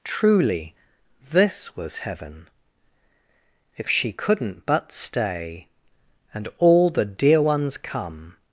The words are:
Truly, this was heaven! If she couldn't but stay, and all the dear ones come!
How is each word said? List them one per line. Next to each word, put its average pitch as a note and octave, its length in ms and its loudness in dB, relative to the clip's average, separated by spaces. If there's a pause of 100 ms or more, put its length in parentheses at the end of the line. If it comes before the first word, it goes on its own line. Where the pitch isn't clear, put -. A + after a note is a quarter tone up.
Truly, A#2+ 720 2 (560)
this F#3 440 0
was E2 240 -8
heaven! D#2+ 480 -10 (1300)
If - 120 -8
she - 220 -2
couldn't B2 540 -4
but - 260 0
stay, F2 760 -4 (680)
and G#2+ 140 -8 (100)
all E3+ 320 6
the C3 160 0
dear C#3 360 4
ones D3 380 0
come! E2 580 -10 (180)